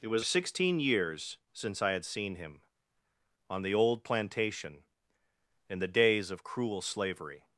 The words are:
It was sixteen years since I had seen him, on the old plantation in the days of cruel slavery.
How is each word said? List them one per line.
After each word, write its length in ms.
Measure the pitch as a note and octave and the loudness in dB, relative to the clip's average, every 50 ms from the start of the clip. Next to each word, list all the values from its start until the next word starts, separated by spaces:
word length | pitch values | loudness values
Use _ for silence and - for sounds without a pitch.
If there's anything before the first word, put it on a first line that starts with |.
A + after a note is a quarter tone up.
It 60 | - | 0
was 180 | A2 A2 A2+ | 2 2 2
sixteen 560 | A2+ - - F3+ F3+ - - - F#3 F3+ F3+ E3 | 2 2 0 0 0 0 -2 0 2 2 4 2
years 600 | C#3+ C3+ A#2+ G2+ F2+ D#2+ D#2+ D2+ - - - _ _ _ | 4 4 4 4 2 0 -4 -8 -10 -12 -12 _ _ _
since 300 | _ - - A2 G2 - | _ -6 -6 -6 -2 0
I 100 | G#2+ G2 | 0 0
had 120 | F#2+ F2+ E2+ | 0 0 -4
seen 320 | - - A2+ G#2 G2 F#2 | -6 -6 -6 -6 -6 -6
him, 240 | E2+ E2+ D2+ D2 C#2+ _ _ _ _ _ _ _ _ _ _ _ _ _ _ _ _ _ _ | -8 -10 -14 -14 -18 _ _ _ _ _ _ _ _ _ _ _ _ _ _ _ _ _ _
on 120 | F#2+ F#2+ | -6 -4
the 120 | F#2+ F#2+ G2+ | 0 2 4
old 300 | G#2+ A2+ A#2 A#2+ A2+ _ | 4 4 4 2 -2 _
plantation 800 | - B2 A2+ G#2+ F#2+ - A2+ A2 G#2+ G2+ - - D2+ D2 D2 _ _ _ _ _ _ _ _ _ _ _ _ _ _ _ _ _ _ | -2 0 0 0 -2 -2 -2 -2 -2 -4 -8 -12 -12 -14 -16 _ _ _ _ _ _ _ _ _ _ _ _ _ _ _ _ _ _
in 120 | G2 F#2 | -4 -4
the 80 | F#2+ F#2 | -4 2
days 420 | F#2 A#2 A2+ A2+ G#2+ G#2+ F#2+ F#2+ | 4 6 6 6 6 4 0 -4
of 140 | F#2+ F2 _ | -8 -10 _
cruel 360 | - - B2 B2 A2+ G#2 F#2+ | -8 -4 -4 -2 -2 -2 -4
slavery. 680 | - - - G#2 G2 F#2+ F2+ - E2 D2 C#2 D2 _ _ _ | -6 -6 -4 -2 -2 -2 -4 -6 -10 -14 -14 -16 _ _ _